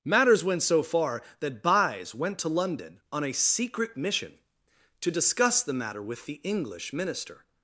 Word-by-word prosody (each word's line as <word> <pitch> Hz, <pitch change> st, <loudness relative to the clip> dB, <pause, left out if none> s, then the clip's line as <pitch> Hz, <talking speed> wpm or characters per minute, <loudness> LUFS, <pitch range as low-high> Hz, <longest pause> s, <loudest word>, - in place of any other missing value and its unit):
Matters 240 Hz, -6 st, +6 dB
went 180 Hz, -3 st, 0 dB
so 165 Hz, -2 st, +4 dB
far 155 Hz, -7 st, -1 dB, 0.2 s
that 135 Hz, -8 st, -6 dB
Buys -, -, +2 dB
went 180 Hz, -, -4 dB
to 160 Hz, -, -2 dB
London 160 Hz, -, -4 dB
on 150 Hz, -, -3 dB
a 135 Hz, -2 st, -3 dB
secret 230 Hz, -, +2 dB
mission 200 Hz, 0 st, -2 dB, 0.7 s
to 175 Hz, -, -1 dB
discuss 245 Hz, +8 st, +4 dB
the 245 Hz, -, -5 dB
matter 110 Hz, -5 st, -5 dB
with 120 Hz, +3 st, -10 dB
the 145 Hz, +1 st, -10 dB
English 175 Hz, -, -5 dB
minister. -, -, -6 dB
165 Hz, 165 wpm, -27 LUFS, 130-200 Hz, 0.7 s, Matters